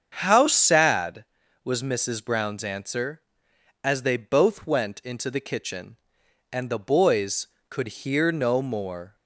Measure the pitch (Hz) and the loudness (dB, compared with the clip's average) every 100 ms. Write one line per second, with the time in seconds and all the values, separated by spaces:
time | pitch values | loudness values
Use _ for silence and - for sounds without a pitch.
0 | _ - 185 220 311 - - 156 160 104 | _ -6 4 6 6 4 6 6 6 2
1 | 87 110 - _ _ _ 123 123 135 123 | -4 -10 -20 _ _ _ -4 -4 -2 -4
2 | - 113 113 113 107 104 110 98 - 123 | -4 -6 -4 -2 -2 -6 -8 -8 -8 -6
3 | 131 156 _ _ _ _ _ _ 139 139 | -8 -10 _ _ _ _ _ _ -2 0
4 | 127 123 107 139 196 - - 143 107 101 | 0 -2 2 4 4 2 -2 -2 -2 -8
5 | 123 120 131 135 - 123 - 92 95 113 | -12 -8 -6 -6 -6 -8 -6 -10 -14 -20
6 | _ _ _ _ _ 127 123 113 101 147 | _ _ _ _ _ -8 -4 -6 2 4
7 | 185 113 98 - - _ _ - 127 - | 4 2 0 -6 -10 _ _ -8 -8 -8
8 | 135 139 165 165 123 127 135 110 95 87 | -4 -2 -2 0 0 0 -2 -6 -6 -10
9 | 87 _ | -14 _